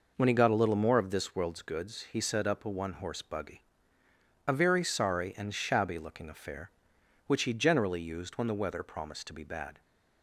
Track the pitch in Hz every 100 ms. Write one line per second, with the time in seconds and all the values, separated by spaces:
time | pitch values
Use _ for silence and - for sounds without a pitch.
0 | _ - 127 120 117 110 113 104 110 123
1 | 95 98 - - 85 82 - 78 95 -
2 | - 113 - 110 104 104 110 95 95 92
3 | 95 76 - 78 76 - _ _ _ _
4 | _ _ _ _ - 139 175 180 170 -
5 | 104 87 92 - 101 98 - 120 95 82
6 | 80 - 80 76 - 71 92 _ _ _
7 | _ _ - 139 - 113 151 156 98 87
8 | 82 82 90 - 117 104 95 85 - 90
9 | 76 76 - 80 76 82 73 71 _ _
10 | _ _